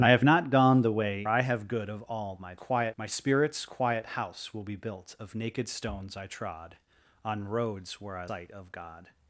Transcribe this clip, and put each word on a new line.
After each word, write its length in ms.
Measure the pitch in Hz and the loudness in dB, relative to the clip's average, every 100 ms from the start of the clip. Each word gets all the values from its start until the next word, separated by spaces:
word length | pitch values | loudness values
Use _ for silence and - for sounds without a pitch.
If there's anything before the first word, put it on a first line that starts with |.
I 60 | 123 | 10
have 160 | 123 | 8
not 260 | 135 165 160 | 8 6 4
gone 320 | 135 131 131 | 6 8 8
the 100 | 113 | 6
way 360 | 107 104 98 104 | 2 0 -2 0
I 140 | 117 | 0
have 260 | 131 120 101 | 2 -2 -2
good 200 | 117 104 | -6 -4
of 140 | 107 | -10
all 340 | 110 110 101 92 | -8 -8 -6 -8
my 140 | 90 | -12
quiet; 400 | 90 - 123 117 110 | -12 -2 0 0 -4
My 100 | 107 | -8
spirit's 580 | - 135 135 151 - | -4 2 2 2 -2
quiet 400 | - - 123 113 | -12 -2 0 0
house 480 | - - 98 - - | -4 -6 -6 -8 -12
will 100 | 110 | -10
be 120 | 101 | -8
Built 400 | 98 113 95 - - | -8 -8 -10 -14 -16
of 160 | 107 | -10
naked 340 | 110 113 123 117 | -6 -4 -4 -6
stones 460 | - 117 98 95 | -6 -8 -8 -10
I 120 | 98 95 | -12 -12
trod 500 | - 104 80 85 - _ _ _ _ | -8 -8 -8 -14 -18 _ _ _ _
On 200 | 110 104 98 | -4 -4 -2
roads 520 | 113 117 98 92 - | -2 -2 -4 -12 -12
where 160 | 101 92 | -10 -10
I 100 | |
sight 260 | 90 95 87 | -8 -10 -10
of 200 | 101 90 | -18 -16
God. 380 | 90 85 82 90 _ | -14 -14 -16 -20 _